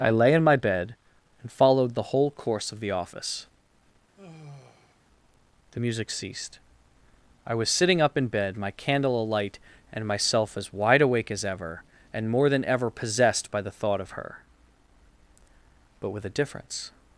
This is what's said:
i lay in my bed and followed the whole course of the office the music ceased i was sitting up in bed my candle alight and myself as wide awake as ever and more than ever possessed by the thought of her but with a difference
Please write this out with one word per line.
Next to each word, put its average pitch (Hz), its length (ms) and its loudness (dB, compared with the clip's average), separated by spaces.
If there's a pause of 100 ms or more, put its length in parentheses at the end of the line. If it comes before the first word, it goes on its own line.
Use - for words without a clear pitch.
i 113 60 4
lay 117 240 6
in 160 100 4
my 151 120 6
bed 104 400 -2 (480)
and 120 80 -12
followed 131 420 4
the 117 160 -6
whole 139 220 2
course - 400 -4
of 107 80 -14
the 107 100 -4
office - 560 -6 (2250)
the 117 80 -6
music 113 320 -4
ceased - 480 -12 (880)
i 113 80 -4
was 113 160 -2
sitting 180 300 2
up 147 160 2
in 135 100 0
bed 101 300 -2
my 101 160 -6
candle 139 500 0
alight 107 380 -2 (320)
and 110 120 -6
myself 107 520 0
as 98 160 -10
wide 110 280 4
awake 123 300 2
as 101 140 -6
ever 90 400 -8 (280)
and 110 160 -4
more 135 200 2
than 135 160 2
ever 120 260 0
possessed 113 580 0
by 104 120 -4
the 98 100 -8
thought 101 300 -2
of 92 100 -12
her - 280 -12 (1600)
but 98 100 -6
with 101 140 -10
a 98 60 -8
difference - 600 -6 (260)